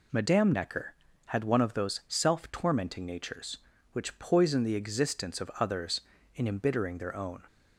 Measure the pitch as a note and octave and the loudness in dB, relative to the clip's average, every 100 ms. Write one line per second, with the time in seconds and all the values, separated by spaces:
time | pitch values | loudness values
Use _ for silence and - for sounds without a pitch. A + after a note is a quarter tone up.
0 | _ A#2 G#2+ F#3+ G#3+ G#2+ E2+ - - _ | _ -2 4 4 6 4 0 -6 -8 _
1 | _ _ - A#2 A2 A#2+ A#2 A2 G2 - | _ _ -4 -4 2 4 4 2 -2 -4
2 | _ - D#3+ E3 - - F3 C3+ F2+ - | _ 2 2 2 -4 -2 0 0 -2 -6
3 | F2+ F2 - - - - _ _ _ A#2+ | -8 -8 -8 -10 -12 -14 _ _ _ -6
4 | - - - F3 F3 C#3 A2+ G#2 G#2 G#2+ | -6 -12 2 4 6 4 2 -2 -2 -2
5 | C#3+ - F#2+ - F2+ - G#2+ F#2+ E2+ - | -2 -2 -8 -8 -10 -2 -2 0 -4 -6
6 | _ _ _ - A#2 G2+ C#3 C3 F#2 F2 | _ _ _ -4 -4 0 0 0 -4 -4
7 | F2+ G2+ F#2+ F#2 - _ _ | -8 -6 -8 -10 -18 _ _